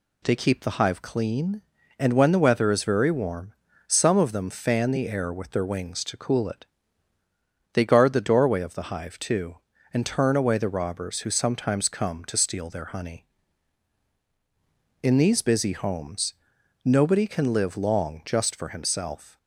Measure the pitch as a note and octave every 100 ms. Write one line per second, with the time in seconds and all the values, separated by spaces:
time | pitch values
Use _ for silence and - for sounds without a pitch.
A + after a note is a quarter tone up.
0 | _ _ - A#2+ - B2+ - - G2+ F2+
1 | - A#2 A2 A#2+ F3 G#3 _ _ _ -
2 | C3 B2 C#3 F#3 C#3+ A#2+ G#2+ G2+ - G2+
3 | C#3+ D#3 F#2 E2+ G2 _ _ _ _ -
4 | D#3 G3 D3 G#2 F#2 - - A2+ A#2+ C3+
5 | A2+ G2+ F2 F2 F#2+ G#2 F#2+ G2 F2+ F2
6 | - - - C3 G#2 - - _ _ _
7 | _ _ _ _ _ _ _ - A2+ A#2+
8 | C3+ C3 G2+ A2+ C#3 G2 E2+ - F2+ F2+
9 | E2+ - - A2 E2+ F2+ _ _ _ B2
10 | A#2 - C3+ C#3 B2+ A2 G#2 F#2 F2 F2
11 | F2+ - A2+ - A#2+ A#2+ - G2+ - -
12 | F#2+ E2 E2+ - - F#2 E2 F2+ D#2+ G2
13 | F2 E2+ _ _ _ _ _ _ _ _
14 | _ _ _ _ _ _ _ _ _ _
15 | C3 C3 E3+ A3+ - A2+ G#2 F2+ G2+ F2
16 | D2 G2+ - _ _ _ _ _ B2+ C3+
17 | D3+ F#3+ G#3+ - C3 A2 F#2 G2+ G2+ G#2+
18 | D#2 D#2 - A#2 - - E2 E2+ D#2 -
19 | E2+ D2+ - _